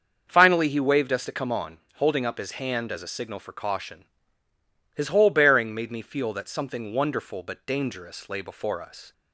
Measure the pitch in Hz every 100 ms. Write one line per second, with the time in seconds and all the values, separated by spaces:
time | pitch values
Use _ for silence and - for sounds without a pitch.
0 | _ _ _ 175 180 175 156 143 135 143
1 | 131 127 - - 127 113 80 104 _ _
2 | 147 143 120 117 98 - 131 120 117 87
3 | 87 - 113 101 - - 104 95 - 82
4 | _ _ _ _ _ _ _ _ _ -
5 | 147 190 208 156 147 131 110 107 117 117
6 | - 143 117 98 - - 139 123 107 117
7 | 147 120 - 98 87 95 - 139 131 98
8 | 87 - - 98 92 - 107 87 82 -
9 | - _ _